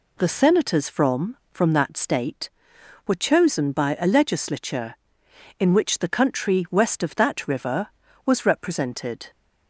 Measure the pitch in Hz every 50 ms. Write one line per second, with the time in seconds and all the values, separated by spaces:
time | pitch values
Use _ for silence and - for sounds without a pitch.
0 | _ _ _ - 185 165 - - 262 302 359 349 - - - 151 135 - - -
1 | 151 131 127 123 170 220 254 _ _ _ _ - 180 165 156 151 139 - - -
2 | - - 160 127 120 135 - _ - - _ _ _ _ _ - - - - -
3 | _ - 190 - - - 285 339 349 311 - - 147 139 139 - 147 143 147 -
4 | 175 180 208 285 294 - 185 151 - - 147 - - - 151 127 117 113 - _
5 | _ _ _ _ _ _ _ - - - - _ 196 180 175 214 - - - -
6 | - 175 - - 254 269 - - - 208 190 190 175 - - 190 226 214 - -
7 | 175 160 - - 220 285 - - - - 139 127 - 127 127 170 208 - _ _
8 | _ _ _ _ _ - 262 - - 214 - _ - - 165 - 139 123 123 -
9 | - 123 113 - - - _ _ _ _ _ _ _